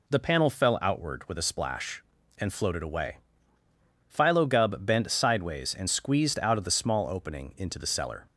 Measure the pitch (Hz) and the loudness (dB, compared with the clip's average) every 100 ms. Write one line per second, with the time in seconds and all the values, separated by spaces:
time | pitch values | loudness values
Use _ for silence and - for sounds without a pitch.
0 | _ 139 - 165 156 - 127 117 95 95 | _ 0 4 4 4 4 2 4 0 0
1 | 82 65 - 85 - - 69 64 - - | -6 -8 -8 -4 -4 -2 -4 -4 -8 -10
2 | _ _ _ - 101 - 101 85 80 80 | _ _ _ -6 -6 0 -2 -2 -4 -4
3 | 76 - _ _ _ _ _ _ _ _ | -6 -8 _ _ _ _ _ _ _ _
4 | _ - 151 170 147 123 110 98 98 113 | _ 2 4 4 4 4 4 0 2 2
5 | 107 - 127 113 85 73 64 - 92 - | 2 0 2 2 -2 -6 -8 -4 -4 -4
6 | - 143 151 - 107 113 92 - 117 107 | 0 0 2 0 2 0 0 -2 2 0
7 | 73 92 78 73 69 - 92 - - - | 0 -4 -6 -10 -12 -8 -6 -6 -4 -4
8 | 65 52 - | -4 -8 -14